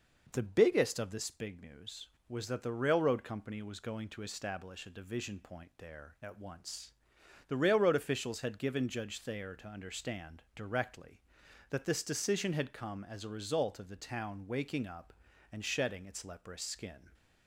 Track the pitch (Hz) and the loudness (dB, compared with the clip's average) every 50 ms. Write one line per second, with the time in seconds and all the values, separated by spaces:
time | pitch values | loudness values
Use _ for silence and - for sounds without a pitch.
0 | _ _ _ _ _ - - 131 110 98 98 - 220 349 349 - 135 - - - | _ _ _ _ _ -4 -4 -2 -2 4 8 10 10 10 10 6 4 4 2 -4
1 | 113 92 107 110 - - - _ 110 104 92 87 87 80 71 71 90 - - - | -4 -2 -4 -6 -6 -6 -6 _ -8 -8 -8 -10 -14 -16 -16 -16 -14 -14 -12 -14
2 | - - _ _ _ _ 120 117 110 104 127 120 - 120 117 113 131 143 160 170 | -14 -16 _ _ _ _ -6 -6 -2 -2 -4 -2 0 -2 0 2 6 6 8 8
3 | 160 143 123 110 - - 113 104 - 107 104 107 107 104 101 - - 117 110 110 | 8 6 4 4 2 -2 -4 -2 -2 -4 -6 -6 -6 -8 -10 -6 -6 -6 -4 -4
4 | 110 104 - - 107 104 - - - 104 95 90 92 92 92 - - 98 85 101 | -6 -6 -8 -8 -8 -8 -6 -4 -4 -4 -4 -4 -6 -10 -12 -12 -12 -12 -12 -12
5 | 95 92 113 123 120 117 101 90 - - 90 82 85 87 _ - 85 82 78 76 | -8 -4 -4 -2 -2 -4 -6 -8 -8 -12 -12 -12 -12 -14 _ -16 -14 -12 -12 -12
6 | 73 73 - _ 104 101 92 101 98 98 85 87 - - - - - - _ _ | -14 -16 -16 _ -14 -12 -12 -12 -12 -12 -12 -12 -10 -10 -10 -10 -12 -16 _ _
7 | _ _ _ _ - - - - - _ 139 131 151 185 214 220 202 180 151 143 | _ _ _ _ -20 -20 -20 -20 -6 _ 0 4 6 8 8 10 8 8 8 6
8 | - - 139 - - 123 113 - - 120 107 - - 135 131 139 127 117 - 120 | 4 2 0 0 0 -2 -4 -2 -2 -4 -2 0 -2 0 2 2 0 2 0 -2
9 | 110 104 101 - - 123 110 104 98 95 92 - - 107 104 101 95 92 - - | -4 -4 -8 -8 -6 -4 -4 -4 -4 -6 -8 -10 -12 -12 -10 -10 -10 -8 -8 -6
10 | - 127 113 95 82 80 82 85 _ _ _ - 107 98 110 127 123 - - - | -4 -4 -4 -4 -8 -10 -14 -16 _ _ _ -10 -6 0 2 2 2 0 -4 -18
11 | - - - _ _ _ - - - - - - - _ - 135 - - - - | -18 -18 -20 _ _ _ -20 -20 -20 -20 -20 -20 -6 _ -4 0 2 2 2 2
12 | - - 151 - - - 202 190 - 196 156 151 139 120 - - 123 107 101 98 | 2 -2 -2 0 4 2 2 4 4 2 2 2 0 -2 -4 -8 -6 -4 -4 -6
13 | 101 - 110 101 104 107 107 107 101 104 147 160 135 104 - - 101 90 101 - | -6 -8 -8 -8 -6 -6 -6 -6 -2 0 2 2 2 2 0 -8 -12 -12 -12 -12
14 | - - 123 117 110 107 101 98 98 95 120 135 143 143 - 143 113 92 87 85 | -8 -6 -6 -4 -4 -4 -6 -8 -6 -2 -2 -2 -2 0 -2 -2 -2 -2 -6 -12
15 | - - - _ - - _ - - _ - 107 104 - - - 131 117 104 90 | -14 -18 -20 _ -20 -20 _ -20 -18 _ -10 -6 -2 0 2 2 2 2 0 -6
16 | 92 98 98 - - 98 87 85 _ 95 92 - - - - - - 92 78 64 | -10 -10 -12 -10 -10 -10 -12 -12 _ -12 -8 -8 -6 -6 -6 -6 -8 -10 -10 -12
17 | 64 - - _ _ _ _ _ _ | -18 -20 -20 _ _ _ _ _ _